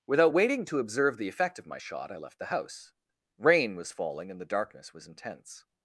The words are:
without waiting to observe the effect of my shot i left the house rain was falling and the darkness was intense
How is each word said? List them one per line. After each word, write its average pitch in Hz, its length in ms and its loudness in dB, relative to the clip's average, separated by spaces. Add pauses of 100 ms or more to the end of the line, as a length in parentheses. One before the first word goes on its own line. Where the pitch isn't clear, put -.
without 151 280 6
waiting 214 340 2
to 147 140 -2
observe 123 380 0
the 107 100 -4
effect 180 300 -4
of 85 80 -18
my 69 140 -12
shot 69 340 -10
i 92 60 -10
left 76 220 -14
the - 80 -10
house - 480 -6 (440)
rain 127 380 4
was 85 160 -10
falling 82 380 -6
and 92 100 -12
the 90 60 -10
darkness 101 480 -6
was 80 120 -18
intense 82 600 -16 (200)